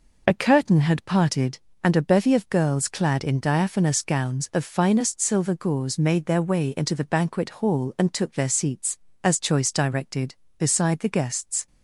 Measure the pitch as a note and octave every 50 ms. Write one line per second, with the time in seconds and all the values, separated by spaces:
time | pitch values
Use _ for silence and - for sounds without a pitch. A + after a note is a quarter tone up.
0 | _ - _ _ _ F#3+ F#3+ _ - A#3+ C#4 D4 C#4 - F#3 D#3 D3 D#3+ E3 D#3
1 | _ - F3+ G3 E3+ D3+ - C#3+ C3 B2+ C3 - _ - - _ - F3 E3+ E3
2 | D3 - F#3 G3 - C4 C4 A#3+ - _ - F3 D#3+ D3 C#3 C#3 - - - -
3 | F3+ D3+ C3+ C3+ - D3+ C3+ C3 - D3 C#3+ D#3+ F3+ G3 - G3+ F3 D#3 C#3 -
4 | - - D#3 C3+ C3 B2+ B2+ C3 C#3+ - - F3 D3+ - - - F3 F#3+ G#3 A3+
5 | B3+ - - - - - A3 G3 F3 F#3+ F3+ - - E3+ D3+ C3+ C3 C3 - -
6 | D3+ D#3 E3 F3 D#3 - E3 E3+ E3+ F3 F#3 F3 D3+ C3+ C3+ - D3+ - E3 C#3+
7 | D3 - - D#3+ E3+ E3 - F#3 E3 - - - - A3 E3+ C3+ B2+ C3 - -
8 | F#3 F3+ - - F#3+ E3 _ - C3+ C3 - - - D3 B2 - - - - _
9 | - - - _ - F#3 E3+ - - - D#3+ C#3 C3 - - - C#3+ C#3 B2+ C3+
10 | C3 _ - C3+ C3 C3 - _ - - _ _ E3+ C#3 - - F3 E3 E3 D#3
11 | - G#3+ - F#3 C3+ B2 - - - _ - - - _ _ _